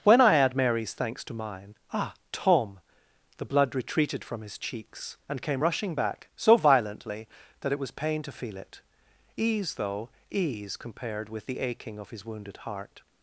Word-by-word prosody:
When 220 +4 +10
I 245 -5 +10
add 135 -3 +5
Mary's 115 -6 +2
thanks 120 +5 -4
to - - -8
mine' 105 -2 -8 0.2
Ah, - - -2 0.2
Tom! 100 -4 +3 0.6
The - - -5
blood 140 -2 +3
retreated 145 +4 0
from 115 - -7
his 105 -2 -8
cheeks, 115 -3 -7
and 135 -3 -4
came 140 -3 -1
rushing 170 +1 +1
back, - - -2
so 230 +1 +8
violently, 110 - +3 0.3
that 140 - 0
it 140 - +1
was 135 - -4
pain 155 +1 -2
to - - -7
feel 105 -6 -8
it; - - -14 0.6
ease 220 -5 +1
though, 105 +3 -4 0.2
ease, 120 - -2
compared 110 -2 -7
with 110 0 -8
the 130 - -5
aching 120 -4 -4
of 105 - -11
his 110 -2 -11
wounded 105 -3 -9
heart. - - -9
120 Hz, 175 wpm, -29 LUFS, 105-145 Hz, 0.6 s, When